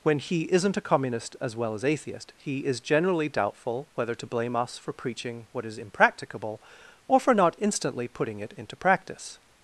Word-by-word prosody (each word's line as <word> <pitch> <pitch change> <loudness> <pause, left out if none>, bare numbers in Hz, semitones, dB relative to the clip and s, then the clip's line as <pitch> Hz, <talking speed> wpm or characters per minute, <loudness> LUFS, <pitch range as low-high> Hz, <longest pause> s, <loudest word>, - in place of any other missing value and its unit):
When 155 -2 +4
he 160 +4 -1
isn't 190 +2 +4
a - - 0
communist 130 -10 0
as 130 -4 -5
well 115 -2 -3
as 105 - -6
atheist, 150 0 -2
he 140 -2 -5
is 135 -4 -2
generally 155 +4 +3
doubtful 120 +5 -3
whether 120 -2 -2
to - - -10
blame 120 0 -3
us 120 +1 -2
for - - -9
preaching 115 -2 -8
what 125 -3 -6
is 110 -1 -10
impracticable 220 - +1 0.5
or 265 0 +7
for 260 0 +5
not 175 -6 +5
instantly 150 - -1
putting 110 -3 -5
it 105 - -10
into - - -13
practice. - - +1
130 Hz, 185 wpm, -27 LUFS, 115-165 Hz, 0.5 s, or